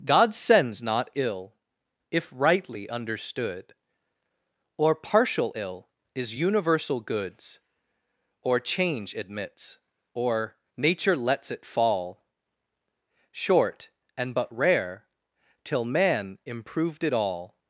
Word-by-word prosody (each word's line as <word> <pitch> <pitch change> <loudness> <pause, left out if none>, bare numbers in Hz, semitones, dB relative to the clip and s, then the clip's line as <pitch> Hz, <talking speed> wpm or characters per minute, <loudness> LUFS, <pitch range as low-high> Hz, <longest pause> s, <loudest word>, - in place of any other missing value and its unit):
God 230 -1 +6
sends 200 - +5
not 115 +2 -1
ill; 95 -9 -3 0.6
if 165 0 -1
rightly 150 - +2
understood, 115 -2 -6 1.0
Or 155 +1 +4
partial 215 +9 +2
ill 95 -4 -8 0.2
is 125 -4 -4
universal 165 - +1
goods, 100 -4 -6 0.8
Or 125 -1 +3
change 150 - -1
admits, 100 +1 -8 0.3
or 115 -2 -1 0.2
Nature 175 +4 +3
lets 135 +2 -1
it - - -8
fall; 95 -6 0 1.1
Short, - - +2 0.3
and 125 -1 -4
but 125 -1 -2
rare, 120 - +1 0.6
till 115 - -1
man 120 - +1
improved 155 +8 -5
it 155 -5 +1
all. 95 -6 -2
125 Hz, 100 wpm, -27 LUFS, 110-165 Hz, 1.1 s, God